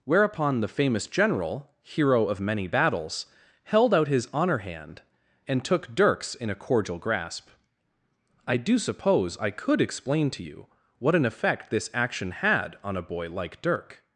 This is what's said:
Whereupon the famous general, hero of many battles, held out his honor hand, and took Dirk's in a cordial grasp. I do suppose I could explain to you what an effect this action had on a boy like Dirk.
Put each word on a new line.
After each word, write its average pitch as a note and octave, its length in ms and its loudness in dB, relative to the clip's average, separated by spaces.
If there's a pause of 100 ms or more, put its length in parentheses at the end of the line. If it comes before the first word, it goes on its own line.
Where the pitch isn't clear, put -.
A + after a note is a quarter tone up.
Whereupon D3+ 580 2
the G#2 60 0
famous C3 400 0
general, C3+ 720 -2
hero B2+ 460 2
of G2 140 -2
many G2 280 -2
battles, G2+ 580 -2 (380)
held A3 300 4
out D#3 140 4
his C3+ 260 0
honor D#3 260 0
hand, E2 420 -12 (460)
and C3 160 0
took D#3+ 300 0
Dirk's D#3+ 420 2
in A2+ 140 -6
a G2 60 -2
cordial F#2+ 440 0
grasp. F#2 500 -6 (960)
I B2 100 0
do G3 220 2
suppose A#2 580 0
I G#2+ 140 -2
could C4+ 300 0
explain C#3+ 500 0
to - 120 -10
you - 260 -14 (320)
what D3 160 2
an D#3 100 4
effect - 460 -2
this A2 220 -2
action A#2+ 380 -2
had F#2+ 520 -2
on G2 120 -4
a F2+ 80 -4
boy E2+ 260 -6
like F2 320 -8
Dirk. - 420 -4 (140)